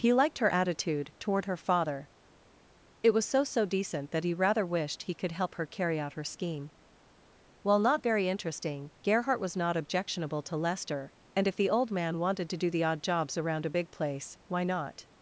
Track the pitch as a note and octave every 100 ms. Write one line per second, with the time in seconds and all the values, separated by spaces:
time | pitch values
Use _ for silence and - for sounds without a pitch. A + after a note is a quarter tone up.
0 | A#3 B3 D4 - G#3 F3+ F3+ E3+ F3 D3
1 | C#3+ - - G3 G3 F3+ - F3+ D#3 C#3
2 | D3 - - - - - - - - _
3 | A3+ G#3+ - C4+ C#4 A#3+ G3+ F#3+ F#3+ D3+
4 | C#3+ E3 F3 E3+ F#3+ A3 F3+ F3 D3 -
5 | - E3+ F3 E3 F3+ - D#3+ - F3 D#3
6 | D3 D#3 D3 - F3 D3+ D3 - - -
7 | - - - - - - G3+ G#3 A3 D4+
8 | A#3 G#3+ F#3 F#3+ E3 - D#3 C#3+ C#3+ -
9 | - A3 A#3+ B3+ F#3 F#3 E3+ E3 D3+ F3+
10 | G3 - D#3 D3+ - D#3 E3+ F#3 - C#3+
11 | C3+ - - - G3 F#3 G3 A3+ B3 F#3+
12 | E3 E3 F3 G3 E3+ E3+ F3 E3+ D#3+ D#3+
13 | - F3 D#3 - D#3+ D#3 D#3 E3+ E3+ -
14 | D3+ C#3 - - - F3+ F3+ F#3 C#3+ -
15 | - -